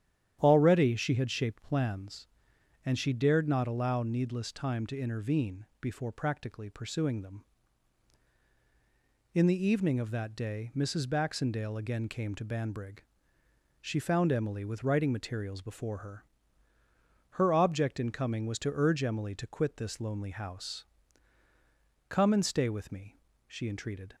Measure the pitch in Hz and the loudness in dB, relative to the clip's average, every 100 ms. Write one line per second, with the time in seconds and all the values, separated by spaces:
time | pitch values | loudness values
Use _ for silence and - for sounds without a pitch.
0 | _ _ _ _ 143 151 156 180 135 117 | _ _ _ _ 6 8 8 8 6 2
1 | - 123 127 - 120 - - 143 123 98 | 0 0 0 -2 -4 -4 -2 0 0 -4
2 | 98 - - _ _ _ _ _ - 127 | -10 -16 -20 _ _ _ _ _ -4 -2
3 | 143 123 139 160 151 135 120 117 123 123 | -2 2 4 4 2 0 0 -2 0 0
4 | 117 120 127 120 113 - 139 117 110 135 | 0 -2 -2 -4 -8 -6 -4 -4 -4 -4
5 | 123 113 104 156 110 92 110 _ 127 - | -4 -4 0 0 0 -6 -16 _ -8 -6
6 | 120 - 151 143 117 - 104 - 117 - | -8 -4 -4 -4 -10 -12 -14 -12 -8 -2
7 | 156 113 95 98 _ _ _ _ _ _ | -2 -2 -6 -14 _ _ _ _ _ _
8 | _ _ _ _ _ _ _ _ _ _ | _ _ _ _ _ _ _ _ _ _
9 | _ _ _ 175 175 185 190 214 185 127 | _ _ _ 4 6 6 4 4 4 2
10 | 113 117 110 110 113 107 117 135 139 170 | 0 -4 -6 -6 -4 -4 -4 -2 0 0
11 | 127 151 156 - 131 110 107 110 110 117 | 0 0 -2 0 -2 0 -4 -4 -4 -4
12 | 113 - 107 101 110 113 113 104 98 101 | -4 -4 -4 -4 -4 -4 -2 -6 -10 -16
13 | _ _ _ _ _ _ _ _ - 156 | _ _ _ _ _ _ _ _ -4 -4
14 | - 175 175 123 110 101 101 110 131 147 | 2 2 4 2 0 -4 -4 -2 2 2
15 | 147 117 - 117 101 95 98 - 117 101 | 2 0 -2 -6 -4 -8 -10 -8 -6 -6
16 | 101 101 _ _ _ _ _ _ _ _ | -10 -16 _ _ _ _ _ _ _ _
17 | _ _ _ - 185 160 180 151 139 - | _ _ _ 2 4 6 4 4 0 0
18 | 120 - 127 110 113 113 139 143 151 156 | -4 -2 -2 -2 -2 -2 -4 2 2 4
19 | 131 110 104 98 120 - 151 - 110 - | 0 -2 -4 -8 -12 -2 -2 -2 -8 -4
20 | 110 104 101 95 98 92 - - - _ | -4 -4 -6 -8 -10 -10 -12 -12 -16 _
21 | _ _ _ _ _ _ _ _ _ _ | _ _ _ _ _ _ _ _ _ _
22 | _ - 202 208 180 - 123 107 - 98 | _ 4 4 4 2 2 0 -2 -8 -12
23 | 98 _ _ _ _ - 120 101 113 95 | -12 _ _ _ _ -8 -6 -4 -8 -10
24 | 95 - | -12 -16